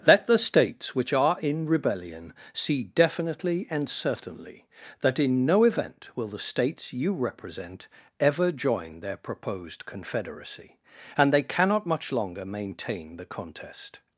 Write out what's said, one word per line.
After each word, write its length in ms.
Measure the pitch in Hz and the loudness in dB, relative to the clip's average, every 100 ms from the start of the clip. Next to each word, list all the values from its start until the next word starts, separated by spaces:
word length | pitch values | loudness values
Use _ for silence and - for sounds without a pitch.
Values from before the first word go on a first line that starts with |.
"Let 220 | - 202 | 8 6
the 140 | 220 233 | 6 2
States 560 | - 165 117 - - | 6 4 4 0 -4
which 180 | 131 123 | -2 0
are 260 | 139 147 175 | 2 2 2
in 260 | 147 156 156 | -2 -2 0
rebellion 680 | 160 127 98 87 82 85 - - | 2 2 -2 -6 -10 -14 -16 -12
see 280 | - - 143 | -8 -2 -2
definitely 840 | 101 - 165 - 165 151 175 175 - | 0 4 4 2 -4 -2 -2 -2 -2
and 180 | 151 143 | -4 -2
certainly 800 | - 147 120 - 82 - - _ - - - | -2 -2 -2 -8 -12 -16 -18 _ -20 -20 0
that 180 | 131 131 | 0 2
in 260 | 135 127 | 2 4
no 180 | 131 196 | 4 6
event 460 | 233 175 110 - - - | 6 2 -6 -12 -12 -8
will 120 | 110 | -6
the 100 | 104 | -6
States 560 | - - 127 139 - | -4 0 -2 -2 -10
you 180 | 123 165 | -4 -2
represent 720 | 175 117 - 90 85 87 95 - - - _ | -2 -4 -4 -12 -10 -12 -14 -18 -20 -20 _
ever 320 | 143 147 180 | 2 4 0
join 500 | 139 139 104 82 82 | 0 0 0 -2 -8
their 180 | 98 98 | -8 -8
proposed 640 | - 107 - 95 85 - | -8 -8 -6 -6 -8 -12
confederacy, 960 | - 98 90 120 82 78 - - - _ _ - - - | -12 -10 -6 -6 -4 -10 -12 -16 -18 _ _ -20 -6 4
and 160 | 143 | 6
they 80 | 143 | 4
cannot 440 | 139 - 190 214 | 2 2 4 2
much 280 | 175 156 - | 0 -4 0
longer 320 | 123 98 90 | -2 -2 -4
maintain 720 | 95 104 101 92 - 98 80 85 | -6 -4 -4 -6 -6 -6 -8 -14
the 100 | 90 | -10
contest. 720 | - 85 - - - - - _ | -10 -10 -12 -14 -14 -18 -20 _